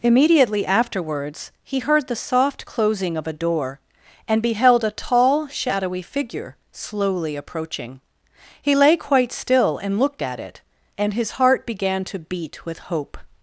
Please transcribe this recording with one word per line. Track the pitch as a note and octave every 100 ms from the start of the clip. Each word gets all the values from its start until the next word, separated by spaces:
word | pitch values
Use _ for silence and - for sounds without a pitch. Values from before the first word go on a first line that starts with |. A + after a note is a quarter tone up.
Immediately | A#3+ A#3+ D#4 E4 A3+ G#3
afterwards | F#3 G3 A#3+ G3+ D#3+ D3 C#3+ D3 - _
he | _ C4+
heard | B3 D4+ -
the |
soft | A#3 - B3+ C#4 -
closing | - - G#3+ G#3 F3+ E3
of | D#3
a |
door | D3+ E3+ E3 C3 C#3 _ _ _ _ -
and | A3
beheld | A#3 G#3+ B3+ A#3+
a | A3
tall, | - - A#3+ B3+ D4 D4
shadowy | - - G3 F#3+ F#3
figure | F3 C#4 A#3 D3 F#2+ - _
slowly | - - G#3 G3 F#3 D#3+
approaching. | C#3+ C#3+ E3 D#3+ - A#2 C3+ _ _ _ _ - -
He | -
lay | C#4 C#4+ E4
quite | - C4+ B3
still | - - C4 F#3+ D3
and | G3 G3
looked | C#4 -
at | C3 B2
it, | F#2+ - _ _ _ -
and | G#3
his | G#3 G#3+
heart | - B3+ C4 -
began | G3+ F#3+ F#3+
to | F#3 F3+
beat | D#3+ F3+ D#3+ -
with | E3 E3
hope. | - E3 C#3+ - - _